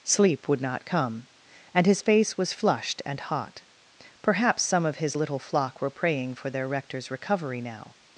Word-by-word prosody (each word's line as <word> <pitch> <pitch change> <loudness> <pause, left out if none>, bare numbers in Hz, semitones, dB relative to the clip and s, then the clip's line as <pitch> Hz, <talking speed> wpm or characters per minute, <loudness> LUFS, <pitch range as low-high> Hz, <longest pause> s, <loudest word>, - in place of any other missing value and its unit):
Sleep 195 -9 +4
would 145 -2 +2
not 125 -2 -4
come, 125 -9 -2 0.5
and 180 0 +5
his 200 -2 +5
face 215 -1 +4
was 185 -2 0
flushed 205 -1 0
and - - -6
hot. - - -6 0.6
Perhaps 215 +3 +3
some 180 -3 +2
of 150 -3 -1
his 150 -2 -2
little 150 -2 -2
flock 135 -2 -2
were 140 +1 -1
praying 130 -7 -1
for 135 - -7
their 130 0 -4
rector's 135 -2 -6
recovery 130 -3 -3
now. 115 -3 -12
145 Hz, 175 wpm, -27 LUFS, 130-180 Hz, 0.6 s, and